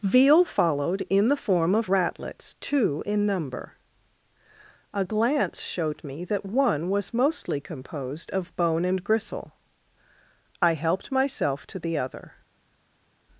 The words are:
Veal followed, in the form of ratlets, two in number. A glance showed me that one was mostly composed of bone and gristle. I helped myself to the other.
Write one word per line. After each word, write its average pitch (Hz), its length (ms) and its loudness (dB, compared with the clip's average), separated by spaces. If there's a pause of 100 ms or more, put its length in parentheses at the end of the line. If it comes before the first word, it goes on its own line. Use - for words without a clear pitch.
Veal 269 420 6
followed, 170 680 0
in 196 160 4
the 277 100 2
form 180 380 2
of 214 160 0
ratlets, 180 720 -2
two 190 440 0
in 208 220 0
number. 160 460 -4 (1200)
A 202 100 -2
glance 220 580 0
showed - 440 -4
me 147 220 -8
that 202 200 -2
one 190 440 0
was 202 260 -2
mostly 240 440 0
composed 139 720 -8
of 185 260 -4
bone 170 300 2
and 185 180 0
gristle. 208 520 -2 (1040)
I 170 120 4
helped 165 400 -2
myself 262 540 0
to - 120 -8
the 165 180 -2
other. - 380 -6 (1040)